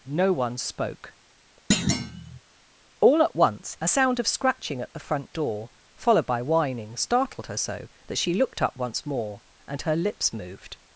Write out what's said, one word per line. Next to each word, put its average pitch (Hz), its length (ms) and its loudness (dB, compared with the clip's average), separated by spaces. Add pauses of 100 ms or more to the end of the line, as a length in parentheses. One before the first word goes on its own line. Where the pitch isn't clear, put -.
No 180 280 2
one 123 240 0
spoke. - 560 -6 (1900)
All 294 240 8
at - 120 2
once 139 440 2
a - 80 -2
sound 254 340 2
of 226 80 -2
scratching - 540 -2
at - 120 -8
the 156 60 -10
front 139 340 -4
door, 113 360 -4 (260)
followed 202 320 4
by 120 140 0
whining, 127 560 0
startled - 500 0
her 107 120 -8
so - 340 -6 (200)
that - 100 -4
she 175 160 0
looked 247 260 0
up - 160 0
once 123 300 -6
more, 110 340 -4 (260)
and - 160 -8
her 160 140 -2
lips - 360 -2
moved. 95 440 -12 (180)